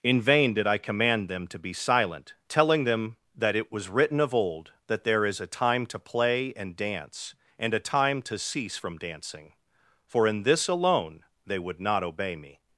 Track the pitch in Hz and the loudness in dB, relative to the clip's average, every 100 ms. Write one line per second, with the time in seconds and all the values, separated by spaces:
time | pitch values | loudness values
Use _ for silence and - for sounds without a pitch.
0 | 123 127 113 147 135 107 104 104 - 104 | 4 2 6 4 4 2 2 0 0 0
1 | 117 113 92 92 87 90 90 90 - 123 | 2 2 -2 -6 -8 -10 -10 -6 2 2
2 | 98 78 - - _ 156 156 160 123 113 | 2 -4 -16 -20 _ 2 4 4 2 0
3 | 110 113 _ - 110 107 107 107 95 107 | -2 -10 _ -2 0 0 -2 -8 -2 0
4 | 151 147 143 120 95 80 78 _ - 110 | 2 2 2 2 0 -4 -14 _ -6 -2
5 | 113 110 104 95 92 - 123 123 117 101 | 2 2 0 -2 -10 -2 0 0 -2 -10
6 | - 120 120 123 131 107 95 85 104 95 | -6 0 2 0 -4 -8 -10 -6 -4 -4
7 | 69 - - - _ - 113 107 - 143 | -10 -14 -16 -16 _ -6 -2 -2 0 2
8 | 139 139 - 107 - 147 104 - 95 82 | 2 0 -6 -8 -6 -6 -6 -8 -8 -8
9 | 87 78 - - 76 _ _ _ _ _ | -10 -12 -14 -16 -20 _ _ _ _ _
10 | _ 120 110 107 107 160 - 175 180 160 | _ 2 2 2 4 4 2 2 4 2
11 | 80 80 _ _ - 98 87 85 98 104 | 0 -14 _ _ -6 -4 -4 -4 0 0
12 | 87 80 98 82 71 71 _ | 0 -4 -6 -6 -14 -20 _